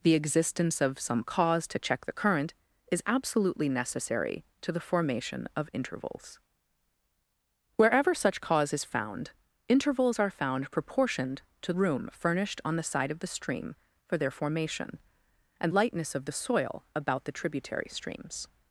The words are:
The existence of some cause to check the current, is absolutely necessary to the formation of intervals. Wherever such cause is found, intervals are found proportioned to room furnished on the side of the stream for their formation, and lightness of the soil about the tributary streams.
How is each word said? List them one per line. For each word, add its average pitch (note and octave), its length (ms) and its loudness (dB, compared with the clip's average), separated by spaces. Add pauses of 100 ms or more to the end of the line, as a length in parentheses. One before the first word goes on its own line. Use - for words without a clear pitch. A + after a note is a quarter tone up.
The E3 120 8
existence E3 640 2
of C3+ 180 0
some A#2 240 -2
cause E3 440 2
to - 100 -6
check - 280 -2
the - 140 -8
current, E3 340 2 (380)
is F3 140 0
absolutely G#3 640 2
necessary A2+ 720 -2 (180)
to - 100 -4
the E3 80 -4
formation C3 760 -2
of D3 180 -4
intervals. - 640 -8 (1400)
Wherever B3+ 380 6
such - 260 2
cause D3+ 320 2
is D3 100 -2
found, - 480 -4 (380)
intervals B3+ 500 4
are G3+ 120 4
found C3+ 400 -2
proportioned C#3 720 -2 (180)
to - 100 -4
room E3+ 400 0
furnished F3+ 540 -2
on D#3+ 120 0
the E3 60 -2
side C#3 280 -2
of D#3+ 100 -6
the F#3 60 -6
stream - 480 -8 (320)
for F3+ 100 -2
their C#3 140 0
formation, - 680 -4 (600)
and E3+ 140 0
lightness F3+ 460 0
of C3+ 120 -6
the D3+ 60 -6
soil - 520 -2 (100)
about C#3 300 -2
the - 80 -6
tributary - 560 -6
streams. - 600 -12 (240)